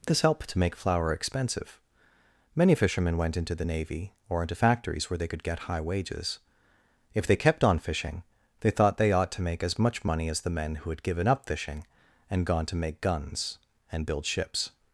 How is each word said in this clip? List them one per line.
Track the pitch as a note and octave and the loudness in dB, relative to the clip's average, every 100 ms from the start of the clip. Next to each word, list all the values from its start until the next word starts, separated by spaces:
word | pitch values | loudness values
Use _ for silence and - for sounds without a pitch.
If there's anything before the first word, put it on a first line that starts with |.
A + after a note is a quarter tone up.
| - | 0
This | E3 | 4
helped | D#3+ D#3 - | 4 2 -2
to | F2+ | 0
make | F2 | 0
flour | - F#2+ F2 E2 | 0 0 2 0
expensive. | D#2+ - C3 B2+ - - - _ _ _ _ _ _ _ | -2 -4 -4 -4 -6 -10 -18 _ _ _ _ _ _ _
Many | - F#3 | 4 6
fishermen | D#3+ G2 - F2 E2+ | 6 4 2 0 2
went | E2 F2 | 0 -2
into | E2 | -4
the | D#2+ | -4
navy, | D#2+ D#2+ D#2 D#2 F#2+ _ _ | -2 -4 -4 -8 -10 _ _
or | E2+ | -4
into | E2+ | -4
factories | E2+ A#2 A#2+ - D#2 - | 2 2 2 -2 -6 -4
where | E2+ | -4
they | E2+ | -4
could | E2 | -4
get | - D#2+ | -6 -6
high | - E2+ | -6 -4
wages. | D#2 G2 F2+ - - - _ _ _ _ _ _ _ | -2 -4 -4 -8 -8 -10 _ _ _ _ _ _ _
If | C3+ B2+ | -4 2
they | |
kept | G2 D#3 - | 4 4 6
on | A#2 E2+ | 4 4
fishing, | - D#2 D2 E2 - _ _ _ | 0 -6 -6 -10 -14 _ _ _
they | A2 | 0
thought | - G#2 - | 4 4 4
they | G#2+ | 4
ought | F#2 F#2 | 4 2
to | - | -2
make | F2 E2+ | -4 -2
as | F2 - | -4 0
much | A2+ - | 0 0
money | - D#2+ D#2+ | -2 -2 -2
as | D2+ | -2
the | F2 | -4
men | E2 D#2 | -4 -4
who | D#2 E2+ | -6 -6
had | D#2 | -6
given | - F2 F#2+ | -4 0 2
up | C3+ | 0
fishing | - D2+ - D#2 - _ _ _ _ | -2 -6 -6 -10 -14 _ _ _ _
and | F#2 | -2
gone | F2 E2 D#2+ | 0 0 0
to | |
make | F2 D#2+ D#2 | -2 -4 -2
guns | G2 D#2+ D2 - - - _ _ _ | -2 -2 -6 -8 -8 -12 _ _ _
and | D#2+ | -6
build | D#2 D2+ | -4 -4
ships. | - - E2 - - _ _ | -4 -4 -4 -6 -8 _ _